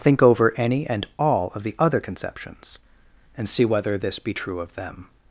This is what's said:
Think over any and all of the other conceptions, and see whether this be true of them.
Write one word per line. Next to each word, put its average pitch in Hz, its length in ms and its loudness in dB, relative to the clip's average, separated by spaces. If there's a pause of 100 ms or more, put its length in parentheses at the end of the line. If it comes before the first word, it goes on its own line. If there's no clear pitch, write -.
Think 139 220 6
over 117 340 6
any 123 300 -2
and 107 180 -4 (140)
all 120 340 0
of 104 80 -10
the 104 160 -8
other 151 220 2
conceptions, - 800 -12 (580)
and 107 100 -4
see - 180 2
whether 104 340 0
this 104 180 -4
be 107 160 -6
true 90 260 -8
of 85 140 -10
them. 92 360 -14 (200)